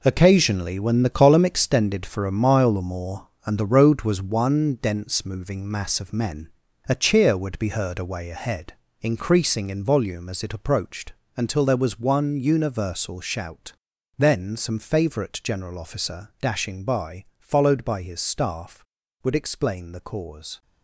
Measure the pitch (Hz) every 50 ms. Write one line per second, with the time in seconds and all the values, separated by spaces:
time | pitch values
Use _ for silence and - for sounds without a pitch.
0 | - 135 - - 165 185 196 180 151 - 101 95 85 87 92 98 101 117 117 120
1 | 123 123 _ - 139 143 151 170 180 180 - - - - 147 123 107 101 98 92
2 | 90 - - 110 101 98 95 104 120 131 135 131 131 120 104 98 90 90 90 92
3 | 90 92 95 98 - _ _ _ _ 107 104 101 107 98 120 135 143 151 151 135
4 | - 110 104 92 95 95 107 110 120 131 143 151 151 151 131 - - 107 104 104
5 | 104 - - - - 95 95 92 90 101 98 98 98 101 104 104 98 - - -
6 | 101 - - 110 113 98 76 76 78 - _ _ _ _ _ _ _ - 160 -
7 | - - - 220 208 147 101 90 95 95 - - 113 104 - 113 98 90 87 92
8 | 92 90 92 87 85 85 85 - - 127 107 85 87 - - _ _ _ _ _
9 | - 113 117 - - - 175 180 160 - - 117 98 98 98 98 98 117 147 143
10 | 117 98 87 87 87 92 92 - - 104 - - _ - 143 110 90 - - -
11 | - - - _ _ _ _ - 120 110 - 147 143 135 131 123 131 123 - -
12 | 117 131 135 143 147 143 147 143 120 147 160 160 156 151 123 113 104 92 - -
13 | - - 90 90 85 - - 117 92 82 78 _ _ - _ _ _ _ _ _
14 | _ _ _ - 135 151 139 92 92 98 107 - - - 110 107 - - - 156
15 | 165 160 - 110 95 - - - - - 110 98 92 90 87 90 80 - - 104
16 | - - 85 87 101 - _ _ - 127 107 - - 107 92 95 95 117 127 107
17 | 85 78 85 92 - _ _ _ _ - - 143 143 143 143 127 - 127 110 95
18 | 90 90 87 - - - - - 143 101 82 82 85 - - - _ _ _ _
19 | _ _ _ _ _ 131 - - - - - - 143 120 98 90 87 85 87 90
20 | _ - - 104 87 80 76 76 78 - - - _ _ _ _